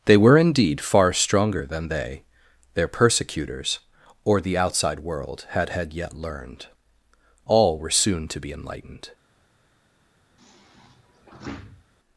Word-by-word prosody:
They 105 - +8
were 120 +8 +8
indeed 155 - +2
far 90 -2 +3
stronger 100 0 +1
than 80 0 -9
they, 65 -5 -7 0.5
their 85 +3 -1
persecutors, 120 -1 -1 0.5
or 105 -2 +2
the 95 -1 -4
outside 90 0 -1
world - - -10
had - - -3
had 85 -4 -7
yet 85 +1 -9
learned. 75 -4 -13 0.8
All 110 -7 +3
were 80 +1 -11
soon 90 -7 +2
to - - -9
be - - -12
enlightened. - - -15
90 Hz, 115 wpm, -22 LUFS, 80-105 Hz, 0.8 s, They